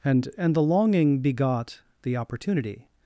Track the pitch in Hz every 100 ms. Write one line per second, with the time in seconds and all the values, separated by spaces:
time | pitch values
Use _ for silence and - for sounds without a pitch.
0 | 143 131 127 - 170 160 151 180 220 190
1 | 147 139 139 127 135 123 117 - _ _
2 | 127 123 117 120 - 180 110 104 _ _